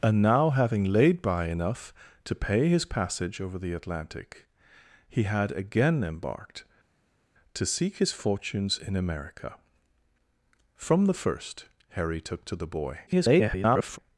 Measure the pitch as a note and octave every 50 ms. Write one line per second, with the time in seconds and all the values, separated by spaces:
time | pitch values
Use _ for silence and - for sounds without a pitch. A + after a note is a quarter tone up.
0 | - A2+ G#2+ G#2 G#2 G#2+ A#2 C3+ D#3 D#3+ C3+ C3+ B2 A2 A2+ G#2 G2 F#2+ G2 G#2+
1 | C3+ E3+ F#3 F3 - G2+ F2 F2 E2+ E2 E2+ E2+ E2+ F#2 C3 - - - - -
2 | - - - _ _ - A2+ - - - G2 A2 C#3+ E3+ F3 E3+ - - - A#2
3 | F#2 F2 - - F2+ F2 - - G2 F#2 F#2 F2+ F#2 F2 E2+ E2+ - F#2 E2+ E2
4 | D#2 - - A#1+ - _ - - _ _ _ _ _ _ - - - - - _
5 | _ _ - B2+ G#2+ G2 G#2 G#2 G2+ G2+ - F2+ F#2+ G2+ - A2 B2+ D#3+ E3 D3
6 | G#2 E2 D#2+ D#2+ - C2 G1+ - - _ _ - - _ _ _ _ _ _ _
7 | _ _ _ _ _ _ _ _ _ _ _ - F#2+ - - - E3+ G3 - -
8 | F#3+ - - - - G#2+ G2+ G2 - - - G#2 G2 G2 - - - - F#2+ F#2+
9 | F2+ F2+ E2 D2 C#2+ - _ - - - - - _ _ _ _ _ _ _ _
10 | _ _ _ _ _ _ _ _ _ _ _ _ _ _ _ _ - - - F#3
11 | G3+ G3 F3+ - - - C#2+ - - - - - - _ _ _ _ _ - G2
12 | E2+ E2 E2 D#2+ - - - E2+ _ - - E2+ F2 D#2 - D#2+ D2 C2 B1+ -
13 | - _ - F3+ E3+ A#2 C3+ F3+ G#3 - - F#2+ G2 A2 B2+ - - - - -
14 | _ _ _